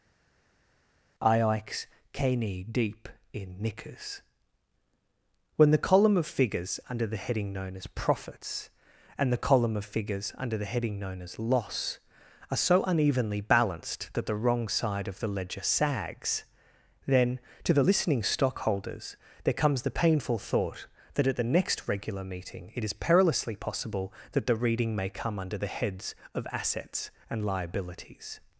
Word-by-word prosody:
IX 110 -1 +2 0.3
KNEE 120 -9 0
DEEP 110 -2 -2 0.3
IN 95 -3 -8
KNICKERS 110 +1 -7 1.3
When 155 -1 +8
the 155 - +7
column 200 +2 +6
of 165 -4 +1
figures 100 -8 0
under 120 -2 -1
the 110 - -4
heading 105 -1 -3
known 95 -1 -6
as 95 - -9
"Profits," - - -3 0.5
and 135 -3 +2
the 125 - 0
column 120 -5 +4
of 105 - -2
figures 105 -1 -3
under 120 -4 -2
the 105 - -3
heading 115 -2 -2
known 95 -2 -6
as 90 +3 -11
"Loss" 115 -1 0 0.5
are - - 0
so 180 +1 +5
unevenly 135 - +2
balanced 100 -5 +1
that - - -2
the 105 - 0
wrong 120 0 +1
side 100 -2 -1
of 95 0 -7
the 115 - -3
ledger 100 -1 -4
sags, 130 - +1 0.6
then 125 -1 +4 0.2
to 170 - +4
the 140 - +6
listening 155 - +4
stockholders 110 - -1 0.3
there - - +3
comes 145 -4 +2
the - - +1
painful 150 -8 +2
thought - - -2 0.3
that 140 -2 +2
at 130 - +1
the 120 - +2
next 170 +10 +2
regular 100 -1 -3
meeting 90 -1 -10
it 120 - -3
is 105 - -1
perilously 165 - +4
possible 95 -2 -4 0.2
that - - 0
the 120 - +4
reading 115 -1 +1
may 95 -2 -1
come 100 +1 -5
under 95 +2 -5
the 100 - -3
heads 100 -2 -4 0.2
of - - -4
Assets - - -2 0.2
and 110 -2 -3
Liabilities. 95 -2 -5
110 Hz, 150 wpm, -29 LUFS, 100-125 Hz, 1.3 s, When